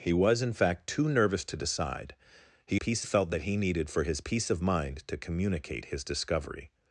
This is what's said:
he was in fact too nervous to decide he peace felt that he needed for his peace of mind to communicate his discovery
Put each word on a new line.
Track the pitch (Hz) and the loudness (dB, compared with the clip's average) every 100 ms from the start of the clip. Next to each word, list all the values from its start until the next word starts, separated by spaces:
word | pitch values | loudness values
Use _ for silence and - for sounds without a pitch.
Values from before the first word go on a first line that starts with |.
he | 87 | 4
was | 85 98 117 | 4 6 4
in | 123 | 0
fact | 110 90 90 - | 2 2 2 -4
too | - 151 | 0 2
nervous | 135 104 92 | 4 4 2
to | - | -4
decide | 76 - - 76 - - - _ - - _ | -6 -4 -2 -4 -6 -12 -18 _ -20 -20 _
he | - | -2
peace | 98 - 113 | -2 0 -2
felt | - 104 90 | 2 2 2
that | 85 | -2
he | 85 101 | 0 0
needed | 95 82 73 | 0 0 0
for | 82 | 0
his | 76 73 | 0 -2
peace | - 117 - | -2 -2 0
of | 90 | 0
mind | 92 87 71 69 - | 2 0 -2 -6 -8
to | 71 | -8
communicate | - 85 101 82 - 62 | -4 -2 0 -2 -4 -10
his | - 69 | -8 -8
discovery | - 71 - 80 73 - - _ _ | -6 -6 -2 -2 -2 -12 -14 _ _